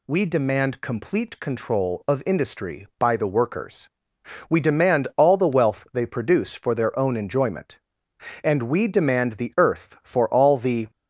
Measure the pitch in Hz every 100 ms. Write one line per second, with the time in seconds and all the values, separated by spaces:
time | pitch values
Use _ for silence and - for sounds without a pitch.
0 | - 165 196 160 135 135 135 123 - 113
1 | - 208 233 - - 123 - 107 92 90
2 | - 139 - 190 131 - 95 73 95 _
3 | 120 117 104 101 120 - 50 - - _
4 | _ _ - - - 165 156 147 180 156
5 | 131 - 156 190 175 131 113 104 - 123
6 | 120 127 117 175 - - 127 113 110 127
7 | 135 117 101 120 127 78 - - _ _
8 | _ _ - - 156 147 117 170 226 196
9 | 147 127 123 110 120 - 156 - - -
10 | - 127 113 123 139 135 123 117 110 _